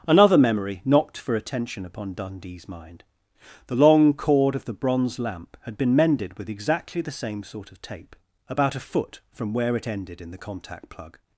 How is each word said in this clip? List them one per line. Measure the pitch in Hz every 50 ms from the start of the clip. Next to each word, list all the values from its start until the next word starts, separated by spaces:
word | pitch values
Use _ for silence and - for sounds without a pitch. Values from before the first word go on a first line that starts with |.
| -
Another | - 156 185 208 196 190
memory | 151 127 117 110 104 98 101 101 87 -
knocked | 131 143 143 - - -
for | - - - 120
attention | 110 - - - 123 120 117 - 107 92
upon | 87 - - 104 98 92
Dundee's | 107 98 95 95 92 87 92 90 87 -
mind. | - 90 85 80 82 85 85 - _ _ _ _ _ _ _ - - - - _
The | -
long | 127 120 143 151 156 156 151 151
cord | 143 139 - 151 147 139 135 139 131
of | 135 -
the | -
bronze | 107 - - 131 127 127 127 123 - -
lamp | 120 113 92 85 82 _ - _
had | _ 127 107
been | - 135 123 123
mended | 147 160 165 151 120 101 90 - -
with | 98 95
exactly | 107 98 104 104 156 170 - - - 170
the | 165 160
same | 135 - - 110 104 104
sort | 101 - - 107 92 -
of | 90 _
tape | - - 110 82 78 _ - _ _ _ _ _ _ _
about | 131 143 139 135 -
a | 131
foot | - - - 143 - - - - _ _
from | _ - 120 104
where | 107 120 120 120 120
it | 113 -
ended | 123 107 98 95 87 87 82
in | 87 85
the | 87 92
contact | - 107 101 90 - - 90 87 - _
plug. | - - 82 78 _ _ _ _ _